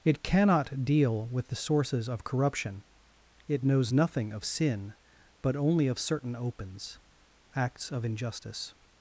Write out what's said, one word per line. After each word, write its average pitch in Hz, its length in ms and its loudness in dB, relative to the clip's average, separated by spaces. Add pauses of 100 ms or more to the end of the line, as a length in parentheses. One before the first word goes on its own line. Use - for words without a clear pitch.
It 151 200 2
cannot 165 600 2
deal 120 480 2
with 123 180 -4
the 120 60 -4
sources 131 540 0
of 117 140 -8
corruption. 127 600 -2 (640)
It 135 180 -2
knows 135 300 4
nothing 127 400 2
of 107 120 -8
sin, 107 500 -2 (460)
but 135 160 0
only 151 300 4
of 123 120 0
certain 127 380 -4
opens 101 600 -8 (560)
acts - 360 -4
of 120 140 -4
injustice. 110 720 -8 (260)